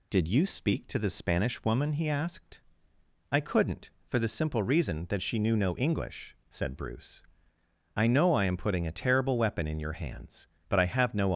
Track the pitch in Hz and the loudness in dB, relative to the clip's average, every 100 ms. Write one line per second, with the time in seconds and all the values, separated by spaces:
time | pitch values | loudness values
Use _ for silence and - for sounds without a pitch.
0 | _ 98 82 113 190 - - 107 - 113 | _ 0 2 2 2 0 0 -2 -2 -2
1 | 101 - - 87 113 - 110 117 147 147 | -2 -2 0 2 0 -2 0 0 0 -2
2 | 156 143 170 - _ - _ _ _ _ | -2 -2 -4 -8 _ -20 _ _ _ _
3 | _ _ _ 147 151 233 151 - - _ | _ _ _ -2 2 2 2 -2 -8 _
4 | _ 123 113 - 156 123 101 156 123 80 | _ 0 0 0 0 0 2 2 2 -2
5 | 85 101 - 113 107 113 95 87 143 123 | -2 -2 0 0 2 4 2 2 0 0
6 | 60 - - - _ - 69 67 65 60 | -4 -10 -16 -20 _ -6 -6 -4 -8 -8
7 | - - - _ _ _ _ _ _ - | -12 -16 -18 _ _ _ _ _ _ 0
8 | 117 127 175 131 98 90 107 90 82 80 | 2 4 4 2 2 0 0 0 -2 -2
9 | 127 131 131 120 110 - 78 78 76 - | 0 2 2 0 0 0 -4 -4 -6 -6
10 | 73 57 - - - _ _ 95 90 127 | -8 -10 -14 -16 -18 _ _ 0 2 2
11 | 127 104 98 | 0 2 2